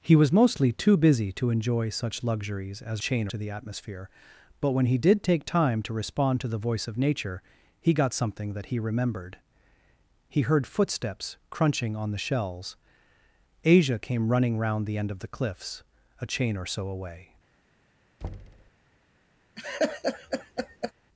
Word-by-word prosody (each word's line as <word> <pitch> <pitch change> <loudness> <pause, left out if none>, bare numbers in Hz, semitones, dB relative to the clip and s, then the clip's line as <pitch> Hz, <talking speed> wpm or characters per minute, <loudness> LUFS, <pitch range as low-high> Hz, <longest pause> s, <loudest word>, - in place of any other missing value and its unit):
He 165 - +8
was 155 0 +6
mostly 200 - +6
too 205 - +5
busy 140 -11 +5
to 120 +4 -1
enjoy 115 0 0
such 115 +2 -4
luxuries 100 -3 -4
as 110 -2 -6
chain 115 0 -1
to 110 - -6
the 105 0 -6
atmosphere, 100 -2 -10 0.5
but 140 -2 +1
when 130 0 +3
he 130 +1 +3
did 200 - +5
take 175 -5 +2
time 135 -11 +2
to 115 - -6
respond 130 +4 0
to 125 - -4
the 115 -1 -3
voice 115 +1 -2
of 115 0 -8
nature 125 -10 -1 0.4
he 165 - +4
got 135 -6 +2
something 105 -3 -3
that 100 -2 -8
he 120 - -3
remembered. 110 -5 -3 0.9
He 145 - +1
heard 145 -1 +2
footsteps 205 -1 -2
crunching 140 -9 0
on 110 -1 -4
the 100 - -5
shells. 100 -6 -4 0.9
Asia 160 -7 +7
came 115 0 -2
running 125 -2 +3
round 110 -1 -1
the 105 0 -4
end 105 0 -3
of 95 - -11
the - - -10
cliffs, - - -6 0.4
a - - -4
chain 115 -5 -1
or 90 -1 -7
so 95 +1 -4
away. 95 -2 -11
115 Hz, 155 wpm, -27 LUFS, 105-135 Hz, 0.9 s, He